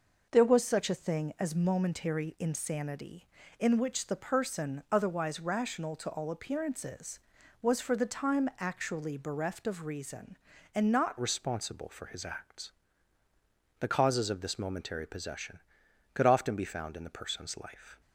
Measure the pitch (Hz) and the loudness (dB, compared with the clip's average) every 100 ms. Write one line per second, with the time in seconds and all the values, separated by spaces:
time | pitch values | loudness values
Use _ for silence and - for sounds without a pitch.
0 | _ _ _ 240 233 247 - 214 - 180 | _ _ _ 6 8 8 6 0 2 -2
1 | - 160 151 - 180 160 175 185 185 165 | 0 0 -2 -2 -2 2 2 2 0 0
2 | 165 156 156 - 165 151 - 151 147 143 | -2 -2 -4 -4 -4 -2 -4 -4 -4 -8
3 | 139 175 _ - - - 233 233 254 - | -12 -14 _ -20 -20 0 4 4 2 -4
4 | - 190 - 262 - - 143 135 - 208 | -4 -6 0 0 0 -4 -4 -6 2 2
5 | 196 170 160 151 165 202 247 - 160 156 | 2 0 -2 -2 -2 -2 -2 -4 -6 -4
6 | - - 156 165 - 294 320 254 139 - | -6 -4 -6 -6 -4 -2 -2 -4 -8 -10
7 | - - _ _ - _ 226 247 - 233 | -14 -16 _ _ -20 _ 2 2 2 0
8 | 233 - 277 277 269 - 185 - - 160 | 0 0 2 2 0 -2 -6 -4 -6 -4
9 | 156 139 151 147 165 - 220 180 156 147 | -4 -6 -4 -2 -2 -2 -6 -4 -6 -6
10 | 139 127 - - _ - - 214 214 247 | -8 -12 -14 -20 _ -20 -6 2 4 4
11 | 320 - 120 - 135 117 - 80 - - | 2 0 -2 0 -2 -2 -4 -10 -12 -12
12 | - 90 90 - - - - _ _ _ | -12 -10 -8 -10 -12 -16 -16 _ _ _
13 | _ _ _ _ _ _ _ _ 123 - | _ _ _ _ _ _ _ _ 0 4
14 | 135 127 107 98 92 - 95 92 - 82 | 6 4 0 -2 -4 -4 -4 -4 -6 -6
15 | 78 92 85 71 - - _ _ _ _ | -6 -8 -8 -8 -12 -14 _ _ _ _
16 | _ - 127 127 - 104 92 85 78 82 | _ 4 6 6 4 -2 -4 -4 -8 -8
17 | 82 - - - 82 - - - - - | -12 -10 -8 -8 -8 -10 -12 -16 -20 -20
18 | _ | _